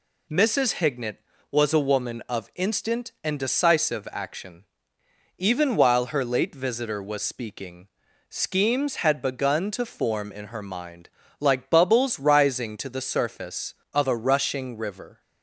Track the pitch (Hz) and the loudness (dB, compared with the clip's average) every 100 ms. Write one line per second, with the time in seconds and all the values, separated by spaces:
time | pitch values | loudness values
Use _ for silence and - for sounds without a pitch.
0 | _ _ _ 156 220 - 254 - 160 123 | _ _ _ 2 2 2 -2 0 0 0
1 | 110 101 _ _ _ 147 147 156 139 135 | -8 -8 _ _ _ 2 4 4 4 2
2 | 123 117 - 120 104 - 190 - - 233 | 0 -6 -4 -4 -4 -4 -2 -2 -2 -4
3 | 240 _ 156 147 131 - 170 160 - 113 | -6 _ -4 -2 -2 2 4 4 2 -4
4 | 104 101 98 - 92 85 _ _ _ _ | -6 -8 -8 -10 -14 -18 _ _ _ _
5 | _ _ _ _ 190 240 294 180 131 123 | _ _ _ _ 0 2 2 6 6 4
6 | 123 147 123 123 196 135 131 117 113 104 | 2 -2 0 0 0 -2 -4 -4 -4 -4
7 | 98 104 - - 113 - 92 87 95 _ | -4 -6 -6 -6 -10 -8 -12 -12 -20 _
8 | _ _ _ - - 190 214 254 285 - | _ _ _ -8 -2 2 2 2 -2 0
9 | 165 143 131 127 139 151 196 202 240 - | 0 0 -2 0 0 0 -2 -4 -6 -2
10 | 120 107 101 101 104 113 101 92 87 85 | -2 -2 -4 -10 -10 -8 -8 -8 -10 -14
11 | 85 _ _ _ 147 131 _ 165 175 233 | -20 _ _ _ 2 2 _ 4 6 4
12 | 269 - 143 147 143 123 113 107 131 127 | 2 0 4 6 4 0 -6 -6 -8 -6
13 | - 143 117 - 90 - - _ _ 147 | -4 -2 -2 -4 -10 -8 -12 _ _ -2
14 | 135 120 117 139 - 139 131 110 110 95 | 0 0 2 2 0 -4 -6 -4 -6 -6
15 | 82 - _ _ | -16 -18 _ _